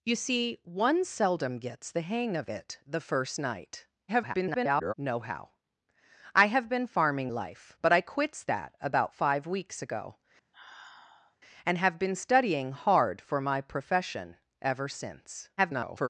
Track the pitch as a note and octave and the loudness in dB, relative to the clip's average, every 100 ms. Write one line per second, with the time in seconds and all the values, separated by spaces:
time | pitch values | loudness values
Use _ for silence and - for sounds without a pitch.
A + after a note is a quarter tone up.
0 | - A#3 - B3 A#3+ - F3 F3 A#3+ E4+ | 0 -2 0 -2 -2 -6 -10 0 2 2
1 | F#4 - G3 F3 C3 B2 A#2+ A2+ - E3+ | 0 2 2 2 -2 -4 -8 -10 -6 -6
2 | E3 A#3 A#3+ E3+ A2+ G#2 - - C#3 D#3+ | -4 -4 -2 -4 -4 -8 -10 -18 -8 -8
3 | - C#3 C3 - C3+ G2+ - - _ _ | -2 -2 -2 -4 -4 -6 -10 -18 _ _
4 | - A#3 G#3+ - F#3 D3+ A#3+ C#3+ - - | -2 -2 0 -2 0 0 2 0 0 -4
5 | C#3 A#2+ A2+ F2 - _ _ _ _ _ | -4 -4 -6 -10 -10 _ _ _ _ _
6 | _ - - - G#3 B3+ A3+ B3 B3 F#3 | _ -20 2 6 6 4 0 -2 0 2
7 | D#3 C#3 C3 A#2 F#2 - - - E3 F3 | 2 2 -2 -4 -6 -10 -20 0 4 4
8 | - - D4 - - G#2 C#2+ _ C#3+ C3+ | 4 -2 -2 -2 -4 -2 -4 _ 0 2
9 | A2+ - D3+ C#3+ D3+ F#3+ F3 - C3 A2 | 0 0 0 0 -2 -6 -6 -12 -8 -8
10 | G2 - _ _ _ - - - - - | -8 -16 _ _ _ -20 -20 -20 -20 -20
11 | - - _ _ - - F3 F3 F#3 E3 | -20 -20 _ _ -20 -6 -2 2 2 2
12 | F#3+ F#3 - B3+ B3+ D3 C3 C3+ - F3+ | -2 -2 4 4 4 0 -2 -2 4 6
13 | A2+ F2+ - C#3+ C#3 C#3 - C#3+ - F#3 | 4 -2 -4 -2 0 -2 -4 -8 -2 -2
14 | F3 A2 F2 F2 _ _ C3 B2+ C#3 - | -2 -8 -10 -16 _ _ -4 -2 -6 -8
15 | A2+ D2 - - - - F#3 C3+ F2 F2 | -12 -12 -16 -18 -12 -2 0 0 -6 -4